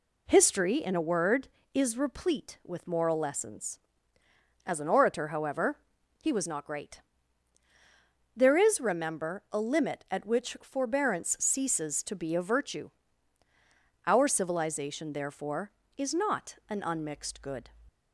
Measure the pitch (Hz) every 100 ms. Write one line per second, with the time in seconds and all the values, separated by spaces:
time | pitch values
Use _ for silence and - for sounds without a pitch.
0 | _ _ - 370 - 202 180 202 185 180
1 | 160 175 175 262 - _ _ 269 262 226
2 | 254 - 370 262 - - - 175 - 170
3 | 165 160 147 139 110 107 - - _ _
4 | _ _ _ _ _ _ - 160 147 233
5 | 240 - 151 156 151 139 214 294 _ _
6 | _ _ 320 226 170 147 151 147 - -
7 | _ _ _ _ _ _ _ _ - _
8 | _ _ _ 226 262 302 440 415 233 170
9 | 160 160 160 190 _ 214 220 311 208 -
10 | - 190 196 233 247 - - 269 254 277
11 | 269 175 160 - - - 269 - 156 147
12 | - 185 160 170 180 247 - 156 - _
13 | _ _ _ _ _ _ _ _ _ _
14 | - 214 285 - 175 170 160 151 143 -
15 | 156 143 143 - 147 147 202 _ _ -
16 | 277 330 415 - - - _ 208 165 165
17 | 151 143 - - 135 131 - - - _
18 | _